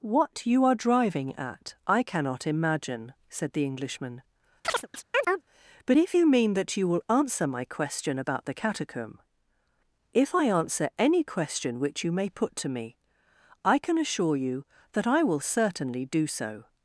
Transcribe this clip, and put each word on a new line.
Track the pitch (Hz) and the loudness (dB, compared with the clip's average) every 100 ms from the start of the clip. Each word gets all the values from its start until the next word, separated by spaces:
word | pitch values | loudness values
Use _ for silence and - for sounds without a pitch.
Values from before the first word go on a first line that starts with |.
"What | 220 254 302 - 233 | 2 2 2 -2 2
you | 247 | 4
are | 262 | 4
driving | 240 240 247 226 156 135 | 4 2 2 2 0 -6
at | - 127 - - - | -8 -10 -10 -18 -8
I | - 208 | 2 2
cannot | - 170 139 131 160 | 2 -2 -2 -2 -2
imagine," | 156 165 156 - 120 117 - _ | 0 0 0 -4 -8 -10 -18 _
said | - 147 | -8 -4
the | 156 | -2
Englishman, | 139 131 139 - 127 120 _ _ _ _ - 466 - - - 508 494 370 _ _ - - | -2 -2 -8 -8 -10 -12 _ _ _ _ -4 -4 -6 -18 -4 -2 0 -2 _ _ -20 -12
"but | - 269 | 2 2
if | 359 | 4
you | 349 330 | 4 6
mean | 254 220 | 6 4
that | 196 190 | 0 -2
you | - 180 | -2 0
will | 170 - 240 | 0 2 2
answer | 285 - 147 | 2 -2 -2
my | 123 127 | -2 -6
question | - 147 - - 135 | -4 -4 -4 -4 -4
about | 131 131 - | -4 -4 -6
the | |
catacomb | - 220 202 151 123 110 107 _ _ _ _ _ _ _ _ _ | -4 -4 -4 -8 -8 -10 -14 _ _ _ _ _ _ _ _ _
if | 226 285 | 2 2
I | 359 277 | 2 4
answer | 180 160 - 160 - | 2 0 -2 -4 2
any | 240 349 | 4 4
question | 302 - 151 - 135 120 | 0 -4 -4 -4 -4 -2
which | 143 - | -4 -2
you | 170 | -2
may | 175 196 | -2 -4
put | - 214 - | -2 -4 -4
to | 143 | -6
me, | 123 113 _ _ _ _ _ _ _ | -6 -8 _ _ _ _ _ _ _
I | 180 277 | 2 2
can | - 330 | 2 0
assure | - - 170 143 | 0 0 0 0
you | 131 127 - _ _ | -2 -4 -8 _ _
that | 214 240 | -2 2
I | 302 | 2
will | 285 151 - - 220 | 2 0 0 0 0
certainly | - 135 123 131 | 0 -4 -4 -2
do | 160 156 | 0 0
so." | - 110 107 113 _ | -4 -6 -8 -18 _